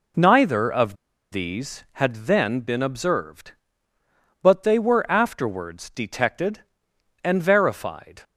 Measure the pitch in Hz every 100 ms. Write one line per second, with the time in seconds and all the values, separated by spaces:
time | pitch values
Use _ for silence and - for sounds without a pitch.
0 | _ - 175 254 233 107 117 - 110 98
1 | _ _ _ 101 87 95 139 - _ -
2 | 135 110 113 202 107 127 117 123 135 123
3 | 180 143 78 80 - _ _ _ _ _
4 | _ _ _ _ 185 185 214 220 220 240
5 | - 190 233 - 120 92 85 85 - -
6 | 110 - 120 - 180 214 _ _ _ _
7 | _ _ 175 185 165 202 175 101 95 76
8 | - 85 -